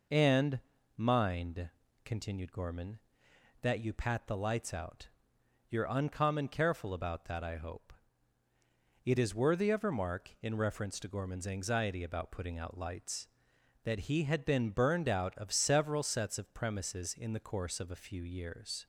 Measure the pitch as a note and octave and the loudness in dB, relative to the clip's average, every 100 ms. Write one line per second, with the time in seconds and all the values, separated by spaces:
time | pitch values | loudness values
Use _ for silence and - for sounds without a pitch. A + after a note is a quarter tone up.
0 | _ D3 D3 C3 C#3+ C3 _ _ _ - | _ 6 8 8 4 0 _ _ _ 0
1 | A2+ B2 G2+ F2 F2 E2+ E2+ _ _ _ | 4 6 4 2 -2 -4 -8 _ _ _
2 | - A2 - G2 F2+ - F2 E2+ F2+ A2 | -4 -4 -2 -4 -4 -4 -4 -4 -6 -10
3 | _ _ _ - - _ B2 A#2+ A2+ - | _ _ _ -20 -20 _ 0 0 -2 -2
4 | A#2+ A#2 - G2+ G#2 A2+ - E2+ E2 - | 0 0 -2 -2 0 0 -2 -6 -6 -12
5 | - _ _ _ _ _ _ A2+ G#2+ B2+ | -20 _ _ _ _ _ _ -2 0 0
6 | D3 - D3+ D3+ C#3 - E3 D#3+ G#2 F2+ | 0 2 2 2 -2 2 2 2 -4 -2
7 | F2+ E2 - E2+ E2+ E2 E2 - - - | -2 -4 -4 -4 -4 -6 -8 -10 -16 -20
8 | _ _ _ _ _ _ _ _ _ _ | _ _ _ _ _ _ _ _ _ _
9 | B2+ B2 A#2 G#2+ C#3 F3 G#3 G#3+ G#3+ B2+ | 2 2 2 4 2 4 2 2 0 0
10 | F2+ F2+ - - A2 A2 G#2+ - G2+ - | 0 -2 -8 -8 -4 2 0 0 -6 -4
11 | G2+ G2+ F#2+ F#2 F#2+ G2 F#2+ A#2 G#2+ F#2 | -6 -4 -4 -4 -4 -4 0 0 0 -2
12 | E2+ E2+ E2+ - F2 E2+ E2 F2+ F2 F2+ | -4 -4 -6 -6 -6 -6 -6 -6 -6 -6
13 | - - - _ _ _ _ _ - G#2+ | -8 -8 -8 _ _ _ _ _ -4 -4
14 | - D3+ C#3+ D#3+ C#3 C3+ A2+ G2+ C3 F3 | 0 0 2 0 2 2 4 4 4 4
15 | C#3+ G2 F#2 - G#2+ - - C#3+ D3+ D3 | 2 2 0 -4 -2 0 4 4 4 0
16 | C#3+ - G#2 - G2+ - A#2 G2+ - A2+ | 0 -2 -2 -4 -8 -4 -2 -2 -4 -4
17 | A2 - A#2 A2 - G#2 F2+ - F2+ F2+ | -6 -6 -4 -4 -4 -4 -2 -4 -6 -8
18 | - F#2 F2 F2+ E2+ - G#2+ G2 | -8 -6 -6 -6 -6 -8 -8 -6